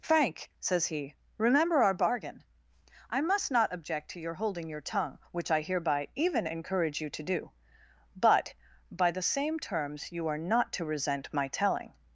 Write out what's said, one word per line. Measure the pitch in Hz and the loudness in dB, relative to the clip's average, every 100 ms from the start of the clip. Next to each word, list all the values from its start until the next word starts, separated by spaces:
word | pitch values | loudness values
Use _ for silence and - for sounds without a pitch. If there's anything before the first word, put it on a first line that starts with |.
"Frank," | - 311 220 - - _ | 4 4 4 0 -16 _
says | - 180 - | 0 0 0
he, | 156 143 _ _ - | -4 -6 _ _ 0
"remember | 226 269 339 320 | 4 4 4 4
our | 208 | 4
bargain. | 180 185 240 156 120 _ _ _ _ _ - - | 4 2 2 -6 -12 _ _ _ _ _ -20 -6
I | 247 | -2
must | 320 392 - | 0 0 2
not | 254 220 | 2 2
object | 180 156 151 - | -2 -4 -6 -6
to | 175 | -8
your | 165 | -6
holding | 160 214 175 165 | -2 -2 -2 -6
your | 151 | -8
tongue, | - 226 - - - | -4 -2 -2 -6 -6
which | 170 160 | -6 0
I | 156 | 0
hereby | 156 185 160 143 147 | 2 -2 0 0 -2
even | - 349 302 165 | -2 0 0 -2
encourage | 165 160 190 160 147 | -6 -2 0 0 -2
you | 151 | -6
to | - | -6
do; | 156 180 - _ _ - - _ _ | -4 -4 -4 _ _ -20 -20 _ _
but, | 185 226 156 - - - - _ | 2 6 6 2 -16 -20 -20 _
by | 175 175 | 0 0
the | 175 | 0
same | 180 277 302 320 | -2 0 -2 -2
terms, | - 175 143 147 - | -4 -4 -4 -6 -8
you | 170 | -4
are | 160 151 | -2 -2
not | 170 233 - | 0 0 0
to | - | -4
resent | 156 151 151 139 - | -4 -2 -2 -4 -2
my | 147 139 | -2 -2
telling." | - 202 165 - - _ | 0 0 0 -6 -18 _